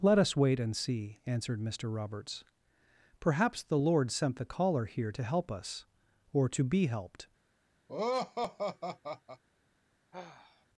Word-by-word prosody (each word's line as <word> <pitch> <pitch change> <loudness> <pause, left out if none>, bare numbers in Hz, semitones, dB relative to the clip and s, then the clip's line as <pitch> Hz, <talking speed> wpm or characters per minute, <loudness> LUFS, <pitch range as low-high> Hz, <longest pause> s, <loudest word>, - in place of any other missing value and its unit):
"Let 205 +2 +9
us 195 -4 +6
wait 135 -2 +5
and 110 -2 -1
see," 105 -2 -3
answered 120 -2 -2
Mister 110 +1 -4
Roberts 105 -2 -6 0.8
"perhaps 220 +10 +3
the 155 - 0
Lord 145 -4 +4
sent 135 -3 +1
the 125 - -5
caller 175 -8 +1
here 110 +1 -4
to 130 - -5
help 170 +5 -1
us, 95 -1 -7 0.4
or 140 -2 +4
to 145 +3 +1
be 180 +8 +3
helped." 105 -8 -7
125 Hz, 120 wpm, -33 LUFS, 110-155 Hz, 0.8 s, Let